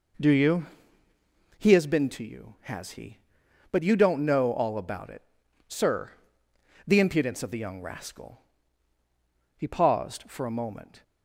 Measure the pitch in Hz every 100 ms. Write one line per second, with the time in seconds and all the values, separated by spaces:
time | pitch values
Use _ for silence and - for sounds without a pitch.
0 | _ - 147 143 143 175 147 - _ _
1 | _ _ _ _ _ _ 214 185 151 156
2 | 135 - 113 120 - - - 98 92 -
3 | 110 110 _ _ _ _ _ 185 170 214
4 | 196 143 151 139 123 123 113 107 92 98
5 | 104 - _ _ _ _ _ - 185 107
6 | - - _ _ _ _ _ _ - 202
7 | 196 160 127 - 117 117 104 92 87 -
8 | - - - - _ _ _ _ _ _
9 | _ _ _ _ _ _ 147 - 165 113
10 | 65 - - - 123 113 117 - 50 -
11 | _ _